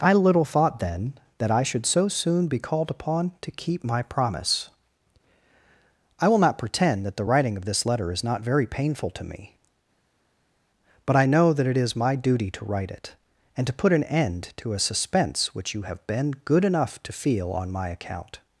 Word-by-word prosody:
I 185 +2 +7
little 185 -4 +6
thought 150 -3 +2
then 95 +8 -5 0.2
that 110 -2 -1
I 110 - +4
should 125 -3 -2
so 180 +8 +4
soon 175 -2 +1
be 135 -6 -1
called 155 +6 -3
upon 165 +3 -3
to - - -9
keep 170 -1 -5
my 120 0 -1
promise. 120 - -1 1.5
I - - +4
will 220 +1 +6
not 165 -4 +4
pretend 120 - 0
that 100 -1 -7
the 105 - -3
writing 120 -2 +2
of 95 - -10
this 105 0 0
letter 115 -8 -1
is 90 - -3
not 120 -2 -2
very 130 +4 +1
painful 140 +5 -3
to - - -11
me; - - -15 1.5
but 135 - +2
I 135 0 +7
know 165 +4 +6
that 140 -3 0
it 130 0 +1
is 120 -4 +1
my 125 +3 +1
duty 125 -6 0
to 110 - -11
write 100 -2 -4
it, 100 - -14 0.4
and 125 0 -2
to 130 -1 -5
put 200 -3 +4
an 150 -3 +3
end 135 - -2
to 115 - -6
a 100 - -5
suspense - - +1
which 95 +1 -6
you 105 - -6
have 90 0 -11
been 130 +7 -1
good 165 +7 +4
enough 175 -6 0
to - - -10
feel 100 -11 -1
on 95 0 -5
my 95 -1 -5
account. 85 +1 -11
125 Hz, 200 wpm, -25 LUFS, 105-155 Hz, 1.5 s, I